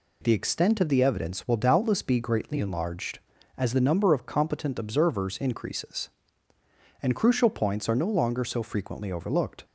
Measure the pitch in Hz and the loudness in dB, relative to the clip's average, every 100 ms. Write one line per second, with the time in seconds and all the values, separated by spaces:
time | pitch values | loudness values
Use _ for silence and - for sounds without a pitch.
0 | _ _ - 110 - - 180 214 160 131 | _ _ 2 2 0 0 2 2 2 4
1 | 131 92 85 92 - 113 127 147 220 202 | 4 2 -4 -6 -2 2 4 4 2 -2
2 | - 123 120 113 - 143 101 87 85 87 | 0 -2 0 -2 -2 -4 -2 -2 -4 -4
3 | - - _ _ _ - 127 127 127 175 | -10 -12 _ _ _ -4 -2 2 2 4
4 | 202 139 - 151 156 147 147 120 107 120 | 4 2 0 -2 0 -2 -4 -4 -2 0
5 | 170 110 95 - 131 120 101 - - - | 2 0 -4 -2 -4 -4 -6 -8 -8 -10
6 | - _ _ _ _ _ _ _ _ _ | -12 _ _ _ _ _ _ _ _ _
7 | 127 123 233 240 233 - 101 104 - 117 | -2 2 2 4 2 2 -2 0 -2 0
8 | 185 202 120 120 120 123 110 104 - - | 0 0 0 0 -2 -4 -4 -4 -4 -6
9 | 101 87 85 156 117 - - | -4 -4 -2 -2 -2 -8 -20